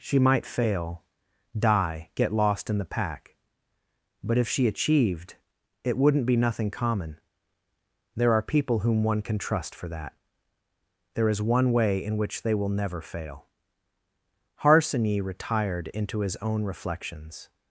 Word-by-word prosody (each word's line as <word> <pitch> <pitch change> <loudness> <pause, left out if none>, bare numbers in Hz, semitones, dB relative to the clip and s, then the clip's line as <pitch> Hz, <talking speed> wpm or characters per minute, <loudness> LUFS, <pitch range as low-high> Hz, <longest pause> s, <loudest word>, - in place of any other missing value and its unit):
She 140 - +1
might 130 0 +4
fail, 85 -8 -2 0.5
die, 95 -8 +1
get - - +1
lost 105 -1 +1
in 105 - 0
the 100 - -3
pack. - - -6 0.9
But 115 +3 +1
if 120 - +1
she 130 - +2
achieved, 105 - +1 0.5
it 125 -2 0
wouldn't 145 0 +4
be 125 0 +3
nothing 115 -3 0
common. 100 -10 -3 1.0
There 120 0 +4
are 110 - +4
people 135 -2 +1
whom 110 +1 +1
one 110 -1 +1
can 105 0 -3
trust 105 - -4
for 90 - -9
that. 80 -4 -9 1.0
There 110 -1 +2
is 105 -1 0
one 120 +4 +3
way 105 -5 +2
in 105 +1 -3
which 105 -1 -3
they 110 -1 +1
will 100 -1 -1
never 100 -3 -3
fail." 80 -3 -10 1.2
Harsanyi 145 -9 +5
retired 95 -2 -3
into 105 0 -4
his 100 -3 -1
own 110 0 -2
reflections. 85 -5 -8
105 Hz, 145 wpm, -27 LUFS, 95-120 Hz, 1.2 s, Harsanyi